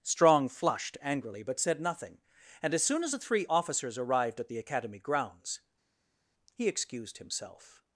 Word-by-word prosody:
Strong 155 -5 +7
flushed 165 +5 -1
angrily 130 -7 -4
but 130 +3 -5
said 165 -2 +2
nothing, 170 +1 -5 0.4
and 155 0 0
as 165 -1 +4
soon 310 +4 +3
as 325 -4 0
the 280 - -1
three 220 -6 0
officers 150 -7 +1
arrived 125 -2 +1
at - - -6
the 120 -2 -7
Academy 110 -2 -5
grounds, 100 -7 -3 0.9
he - - 0
excused 115 -6 -4
himself. - - -9
140 Hz, 160 wpm, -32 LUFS, 115-165 Hz, 0.9 s, Strong